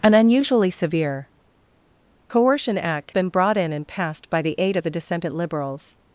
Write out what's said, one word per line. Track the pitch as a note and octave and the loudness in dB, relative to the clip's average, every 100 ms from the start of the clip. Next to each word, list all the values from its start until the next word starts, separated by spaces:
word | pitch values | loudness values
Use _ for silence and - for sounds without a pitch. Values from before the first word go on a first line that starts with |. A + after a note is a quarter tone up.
An | G#3+ | 6
unusually | G#3+ A3+ B3+ C#4 B3 F#3+ | 6 6 4 4 2 2
severe | - E3 E3 D3+ C#3 C3+ _ _ _ _ _ _ _ _ _ _ | 0 -2 0 -2 -4 -12 _ _ _ _ _ _ _ _ _ _
Coercion | A#3 B3 C#4+ - | 2 4 2 0
Act | F#3+ E3+ D3+ - | -2 -2 -4 -2
been | G3 F#3 | -2 0
brought | F#3 F#3+ G#3+ | 0 2 0
in | E3 | -2
and | D3 D3+ | -4 -8
passed | - E3 D#3 - | -6 -6 -6 -4
by | E3 | -2
the | D#3+ - | -2 -2
aid | F#3+ | -2
of | F#3 | 0
the | E3 | -4
dissentient | D#3+ - E3+ E3 | -6 -6 -4 -4
Liberals. | D#3 E3+ D#3 C#3 C#3 - - _ | -4 -4 -4 -6 -8 -14 -20 _